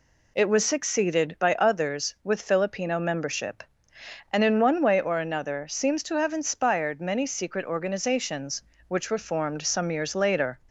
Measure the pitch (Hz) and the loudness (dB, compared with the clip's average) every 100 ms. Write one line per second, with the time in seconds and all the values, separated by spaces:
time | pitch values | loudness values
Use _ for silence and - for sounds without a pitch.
0 | _ _ _ - 202 214 - 302 - - | _ _ _ 0 4 4 2 -2 0 0
1 | 185 160 156 - 180 - 220 190 151 143 | 2 2 0 2 2 4 4 4 -2 -2
2 | - - 190 214 - 190 202 - 175 170 | -6 -6 -2 -2 2 2 2 -2 -2 0
3 | 170 170 151 - 104 - - _ _ - | 0 -2 -4 -4 -6 -10 -20 _ _ -20
4 | - - - 208 220 220 233 339 262 190 | -18 -18 -4 2 4 6 4 4 4 4
5 | 165 165 160 156 143 143 151 - 269 302 | 2 -2 -2 -2 -2 -6 -6 -2 0 0
6 | - 311 311 320 285 - 247 185 151 147 | -2 -2 0 -2 -4 0 2 2 0 -4
7 | 180 214 269 - 180 196 - 165 180 190 | -4 -2 -2 -4 -6 -6 -4 -4 -4 -4
8 | 247 254 - 147 139 - _ _ _ 185 | -2 -2 -2 -6 -6 -10 _ _ _ -4
9 | - 220 - 160 151 151 156 185 175 160 | -2 -6 -2 -2 -2 -2 -4 -2 -2 -2
10 | 151 190 196 180 131 123 - | -2 0 2 2 0 -4 -18